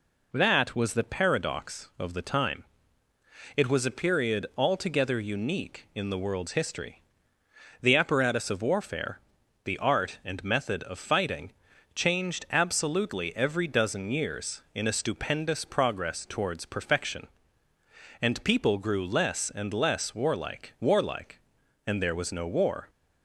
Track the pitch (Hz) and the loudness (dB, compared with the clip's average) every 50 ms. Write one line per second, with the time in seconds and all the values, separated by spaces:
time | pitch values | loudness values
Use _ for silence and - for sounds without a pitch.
0 | _ _ _ _ _ _ - 127 180 226 196 143 123 - - 123 117 110 - 117 | _ _ _ _ _ _ 0 2 4 4 6 4 2 2 2 0 0 2 2 0
1 | 110 - - - 190 185 147 107 82 78 67 73 - - - - - - _ - | 0 0 0 2 2 4 4 2 0 -2 -4 -4 -6 -10 -14 -14 -14 -18 _ -6
2 | 98 87 87 90 85 - - 139 135 90 76 71 - _ _ _ _ _ _ _ | -6 -4 -4 -6 -4 0 0 0 0 0 -2 -6 -10 _ _ _ _ _ _ _
3 | _ _ _ _ _ _ - - - - - - 139 123 139 135 120 131 - - | _ _ _ _ _ _ -20 -20 -20 -4 0 2 2 4 4 2 2 0 -2 0
4 | - 175 185 160 123 113 110 104 - - - - 131 - 285 - - 180 147 147 | 0 2 2 4 4 2 2 0 0 -4 0 2 2 2 2 0 -2 0 0 2
5 | 135 127 127 117 104 104 104 101 104 135 185 180 92 - - - - _ _ 107 | 2 2 0 -2 -2 -2 -2 -2 -2 -2 -2 -4 -6 -8 -12 -18 -20 _ _ -6
6 | 101 101 98 92 92 101 98 92 90 - - 160 156 - - - 71 64 - _ | -4 -2 -2 -2 -2 -2 -2 -2 -4 -2 -2 -2 -2 -2 -6 -10 -10 -10 -12 _
7 | _ _ _ _ _ _ _ _ _ _ _ - - - - - - 123 127 151 | _ _ _ _ _ _ _ _ _ _ _ -20 -20 -20 -18 2 4 6 6 6
8 | 170 - 160 135 131 123 120 117 - - 104 92 110 127 175 208 - - - 80 | 4 4 2 2 4 2 2 0 0 -2 -4 -2 2 0 0 0 -2 -6 -6 -6
9 | 78 - - - _ _ _ _ _ _ _ _ _ 98 95 - - 127 143 110 | -6 -6 -8 -12 _ _ _ _ _ _ _ _ _ -6 -4 0 2 4 4 4
10 | 92 - - - - 92 92 87 - 98 110 139 - - 101 85 - - - - | 2 -2 -6 -10 -8 -8 -8 -4 0 0 0 0 0 -2 -4 -4 -4 -8 -10 -12
11 | - - 151 175 190 131 90 - - 95 - _ _ _ - - _ _ _ - | 0 2 2 2 2 0 -4 -6 -8 -14 -18 _ _ _ -20 -20 _ _ _ 0
12 | - 175 175 180 185 180 165 - - - - 156 175 180 - - - 151 156 185 | 2 2 2 2 -2 -4 -4 -6 -6 0 2 2 2 2 0 -2 -2 0 0 0
13 | 208 202 - 92 87 82 - - 127 147 151 175 175 151 131 120 110 101 - 98 | -2 -2 -2 -4 -4 -4 0 0 0 0 2 -2 -4 2 4 2 2 2 0 -4
14 | 95 101 123 160 147 90 73 62 - - - - _ _ _ 104 107 110 107 - | -4 -2 -2 -2 -2 -2 -4 -6 -8 -10 -10 -10 _ _ _ 0 0 0 0 0
15 | - 113 101 - - - 147 151 156 160 156 - - - - - 135 123 110 92 | -2 -2 -2 -2 -2 -2 -2 0 0 -2 -4 -4 -6 -2 2 4 4 4 2 0
16 | 90 82 - - - _ - - 104 90 85 82 - _ - 101 - - 151 135 | -4 -4 -4 -6 -10 _ -4 -2 -2 -2 -2 -6 -10 _ -8 -8 0 0 0 0
17 | - - - - - - _ _ _ _ _ _ _ _ _ _ _ _ - - | 0 -6 -8 -8 -12 -16 _ _ _ _ _ _ _ _ _ _ _ _ -20 -20
18 | - - - - - 120 117 - - - 226 247 - 123 101 98 95 110 104 98 | -20 -20 -6 0 0 0 0 2 0 0 0 4 4 2 2 2 0 0 0 0
19 | 92 87 107 156 180 117 87 - - - - 101 104 101 101 107 143 165 113 - | 0 0 0 0 0 0 -2 -4 -6 -6 -6 -6 -6 -2 0 0 0 0 0 -2
20 | - - - 107 120 - 139 92 76 71 - - - - - _ 110 139 196 208 | -4 -6 -4 -2 -2 0 0 -2 -4 -8 -10 -12 -16 -20 -10 _ 2 4 4 4
21 | - 78 65 - - - - _ _ _ _ _ _ _ _ _ _ 110 104 101 | 2 0 -6 -8 -10 -14 -20 _ _ _ _ _ _ _ _ _ _ -2 0 0
22 | 92 87 82 87 87 - 95 85 85 85 101 165 196 135 - - - - _ _ | 0 0 0 0 -2 -4 -4 -4 -4 -2 0 2 2 0 0 -4 -10 -14 _ _
23 | _ _ _ _ | _ _ _ _